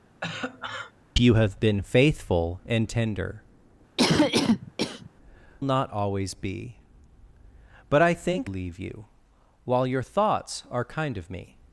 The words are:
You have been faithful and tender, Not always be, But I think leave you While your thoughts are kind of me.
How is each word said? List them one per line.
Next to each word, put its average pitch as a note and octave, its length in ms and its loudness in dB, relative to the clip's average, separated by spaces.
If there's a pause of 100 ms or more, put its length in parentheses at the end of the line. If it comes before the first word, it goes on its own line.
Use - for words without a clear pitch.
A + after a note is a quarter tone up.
(1200)
You A#2+ 140 8
have G#2+ 260 4
been G#2 220 2
faithful F#2 840 2
and A2+ 200 0
tender, G#2+ 540 -4 (2250)
Not C3+ 300 0
always G2+ 420 -2
be, G#2 420 -8 (1120)
But C#3+ 120 4
I E3+ 140 4
think F3+ 340 -4
leave F#2 340 -8
you G2 280 -12 (580)
While B2+ 220 0
your B2+ 160 -2
thoughts F3 720 -2
are A#2+ 140 -2
kind C#3+ 340 -6
of E2+ 100 -12
me. F2 300 -12 (140)